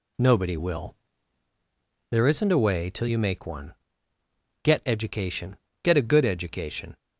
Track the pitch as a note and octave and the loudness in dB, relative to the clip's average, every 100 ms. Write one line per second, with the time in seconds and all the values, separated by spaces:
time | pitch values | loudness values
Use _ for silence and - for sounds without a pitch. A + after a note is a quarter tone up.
0 | _ - B2 A2+ F2+ E2+ F2 E2 E2 _ | _ 0 4 4 2 -2 -4 -6 -8 _
1 | _ _ _ _ _ _ _ _ _ _ | _ _ _ _ _ _ _ _ _ _
2 | _ A#2 B2 D#3 G#3 E3+ G#2+ F2+ F2+ - | _ 2 2 2 2 2 2 0 -4 -4
3 | A#2 A#2 G#2 F#2 F2 D2+ C#2+ - _ _ | -2 0 -2 -4 -8 -10 -12 -18 _ _
4 | _ _ _ _ _ _ - D#3 - A2 | _ _ _ _ _ _ 0 0 0 -4
5 | A2 - F#2 - F2+ G2 _ _ F3 D#3 | -4 -4 -6 -6 -12 -14 _ _ 2 2
6 | A2+ D3 B2+ F2+ F2+ - D#2 - D#2+ - | 4 2 4 -2 -6 -8 -8 -10 -14 -18
7 | _ | _